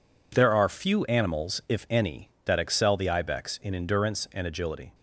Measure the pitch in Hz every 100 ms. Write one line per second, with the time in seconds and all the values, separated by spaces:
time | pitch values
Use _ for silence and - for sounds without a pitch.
0 | _ _ _ - 123 107 98 - 190 208
1 | 156 120 98 78 82 - - 113 - 117
2 | 98 65 - _ - 85 82 - 107 98
3 | 92 85 82 65 - - 101 92 87 101
4 | 107 101 - 98 87 80 82 71 73 _